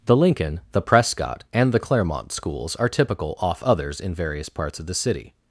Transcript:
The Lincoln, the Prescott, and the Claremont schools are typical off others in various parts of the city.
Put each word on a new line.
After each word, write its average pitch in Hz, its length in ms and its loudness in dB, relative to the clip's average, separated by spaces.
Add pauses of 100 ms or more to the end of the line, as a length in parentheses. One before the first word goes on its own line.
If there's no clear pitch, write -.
The 123 120 6
Lincoln, 90 440 2 (100)
the 98 100 0
Prescott, - 600 2 (100)
and 123 180 4
the 117 80 2
Claremont 85 520 -2
schools 73 460 -6
are 123 120 0
typical - 500 -2
off 87 220 -2
others 73 380 0
in 92 160 -6
various 76 340 -6
parts - 300 -6
of 80 80 -10
the 90 80 -6
city. - 400 -4 (160)